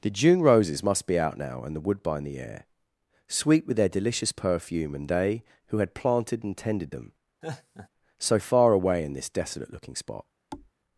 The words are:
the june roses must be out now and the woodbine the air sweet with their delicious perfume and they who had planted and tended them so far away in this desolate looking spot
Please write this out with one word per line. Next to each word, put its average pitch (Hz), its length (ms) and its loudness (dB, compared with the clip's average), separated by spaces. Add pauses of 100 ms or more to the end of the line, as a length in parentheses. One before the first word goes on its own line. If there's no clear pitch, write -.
the - 80 -2
june 151 320 4
roses 110 400 6
must 101 240 0
be 87 140 2
out 78 180 0
now 64 240 -8
and 73 140 -8
the 78 60 -6
woodbine 80 420 -2
the 71 160 -8
air 53 260 -12 (640)
sweet 156 380 2
with 120 120 0
their 101 120 4
delicious 110 420 -2
perfume 82 640 -2
and 71 120 -8
they 95 360 0 (240)
who 110 100 -2
had 101 160 0
planted 120 500 -2
and 101 140 -6
tended 98 340 -4
them 58 240 -12 (1040)
so 110 220 2
far 120 320 4
away 92 320 2
in 71 100 -6
this 67 160 -10
desolate - 420 -8
looking - 240 -16
spot - 300 -14 (720)